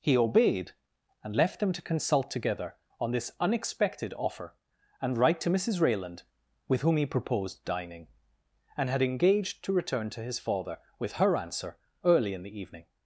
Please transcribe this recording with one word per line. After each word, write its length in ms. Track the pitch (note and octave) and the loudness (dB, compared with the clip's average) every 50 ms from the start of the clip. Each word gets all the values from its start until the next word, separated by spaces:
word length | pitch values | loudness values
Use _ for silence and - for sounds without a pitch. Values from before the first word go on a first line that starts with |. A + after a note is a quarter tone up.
| _ | _
He 140 | D3+ C3 | 4 4
obeyed; 540 | B2 A#2 A2+ A#2 A3 B3 G3 A#2 F#2 F2+ - - _ _ _ _ _ _ _ _ _ - | 4 4 4 4 4 4 4 2 0 -6 -8 -14 _ _ _ _ _ _ _ _ _ -10
and 120 | A2 G#2 | -2 2
left 240 | A2+ D#3+ F#3+ - - | 2 2 2 0 -2
them 120 | G#3 F#3+ F3 | 0 0 0
to 80 | - | -2
consult 500 | - - D#3+ D#3 - - D#3 C#3+ B2+ - | -4 -4 -4 -2 0 2 2 2 2 -2
together 440 | - A#2+ A2 A#2+ G#2 F2+ F2+ E2+ - _ _ _ _ _ | -6 -2 -2 -2 -2 -2 -6 -8 -10 _ _ _ _ _
on 120 | B2+ A#2 | -4 -2
this 220 | A#2+ A#2+ - - - _ | -2 -2 -4 -6 -6 _
unexpected 760 | F3 F#3 A3+ A#3 - - - _ G#3+ F#3 - - A#2+ G#2 - | -2 -2 -2 -2 -4 -8 -2 _ -2 -2 0 -6 -8 -8 -6
offer, 400 | - G#2 G#2+ - - F2+ E2+ _ _ _ _ _ _ _ _ _ _ | -4 -4 -6 -4 -6 -12 -12 _ _ _ _ _ _ _ _ _ _
and 160 | - B2+ B2+ | -4 -2 2
write 240 | A#2 A#2+ D3 F3 E3+ | 4 4 4 4 2
to 80 | - F3 | 0 0
Missus 280 | F3+ F#3+ F3+ A#3+ G#3 | 0 0 0 -2 0
Rayland, 460 | F3 E3 C3 A2 G2 F#2 F2 E2+ E2+ - _ _ _ _ _ _ _ _ | 2 2 2 2 0 -4 -8 -12 -14 -18 _ _ _ _ _ _ _ _
with 140 | - C3+ A#2+ | -2 -2 2
whom 160 | - E3 E3 | 2 2 2
he 80 | D3+ D3 | 2 0
proposed 580 | C#3 - B2+ - - B2+ G#2 F#2+ F#2+ - _ _ | 0 -2 -4 -2 0 -2 -2 -2 -4 -8 _ _
dining, 420 | - F2+ F2+ F2+ F2 E2+ E2+ E2 - _ _ _ _ _ _ _ _ _ _ _ _ _ | -4 -4 -4 -4 -8 -12 -14 -16 -20 _ _ _ _ _ _ _ _ _ _ _ _ _
and 140 | - C3+ B2+ | -4 -2 -2
had 140 | C3 C3 C3 | 2 0 0
engaged 600 | B2+ B2+ B2+ F3 F#3+ G3+ G#3 G3 - - _ - | 0 2 4 4 4 4 4 0 -4 -8 _ -4
to 80 | - G3 | 0 0
return 360 | F3+ - - C3+ A#2+ A2 G#2+ | 0 0 0 -2 -2 -2 -4
to 140 | - A#2 A2+ | -6 -6 -8
his 160 | B2 A#2 - | -6 -8 -6
father 400 | - A2+ G#2 F#2+ F2 F2 E2 - _ _ _ | -2 -2 -2 -2 -2 -6 -8 -10 _ _ _
with 160 | _ A#2+ G2+ - | _ -4 -4 0
her 240 | - F3 G#3 F3 | 2 2 2 2
answer 400 | A2+ F2 E2+ - - - F2 - _ _ _ _ _ - | 0 -2 -6 -8 -8 -8 -10 -12 _ _ _ _ _ 4
early 300 | F3+ F3 D#3 A2+ G2+ G2 | 4 4 4 4 0 -4
in 80 | F2+ | -6
the 180 | F2+ G2+ G#2 G#2 | -8 -10 -8 -10
evening. 260 | F#2+ - - E2 E2 _ _ _ _ | -10 -10 -12 -18 -18 _ _ _ _